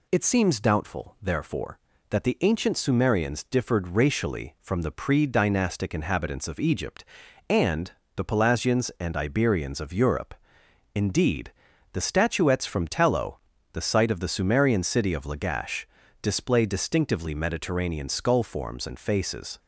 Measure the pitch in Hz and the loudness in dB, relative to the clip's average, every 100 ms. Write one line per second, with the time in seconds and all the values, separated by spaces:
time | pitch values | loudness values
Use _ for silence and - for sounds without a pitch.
0 | _ 180 - 247 202 113 110 104 - 69 | _ 0 2 4 4 4 2 2 0 -10
1 | 53 _ 92 80 - 71 - - _ _ | -10 _ -4 -2 -2 -6 -6 -12 _ _
2 | _ 104 127 - 185 226 233 - - 120 | _ 0 0 2 2 2 0 0 2 4
3 | 127 101 73 78 - 127 - 113 90 92 | 4 2 0 -6 -2 -2 2 0 2 2
4 | 139 - 80 58 58 _ - 90 80 - | 2 2 -4 -6 -10 _ -4 -2 -2 -4
5 | - 143 147 117 104 98 90 - 92 82 | 0 2 4 2 2 2 0 -2 -6 -4
6 | 78 90 78 67 - 78 151 131 62 - | -2 -2 -2 -6 -8 -4 -2 -2 -4 -12
7 | - - - - _ 214 117 78 90 - | -20 -20 -20 -20 _ 2 2 0 -6 -12
8 | _ - 90 107 113 120 127 123 120 - | _ -8 -2 2 2 2 2 0 -2 -6
9 | 85 78 73 73 117 92 69 69 73 90 | -4 -4 -2 0 2 2 -2 -8 -6 0
10 | 123 71 - - _ _ _ _ _ 101 | 2 0 -6 -16 _ _ _ _ _ -2
11 | 101 92 156 69 - _ _ _ _ 92 | 0 2 2 0 -10 _ _ _ _ -6
12 | - 185 226 - 156 131 - 104 85 - | 0 2 2 4 2 2 0 -4 -2 2
13 | 165 82 50 - _ _ _ - - 113 | 2 2 -4 -10 _ _ _ -8 0 2
14 | 110 92 87 - 95 127 139 104 87 123 | 2 0 -2 -2 2 4 4 2 0 0
15 | 98 76 69 73 92 64 - - - _ | 0 -4 -6 -6 -4 -4 -6 -10 -12 _
16 | _ _ 107 - - 120 110 95 - 165 | _ _ -4 -4 2 2 2 -2 0 0
17 | 147 95 82 76 82 80 - 90 90 78 | 2 -2 -2 -2 -2 -4 -4 -2 -2 -4
18 | 69 - - 123 110 - 58 62 - 62 | -6 -4 0 0 0 -6 -6 -8 -10 -8
19 | - 101 - 58 - - | -2 -2 -2 -8 -12 -16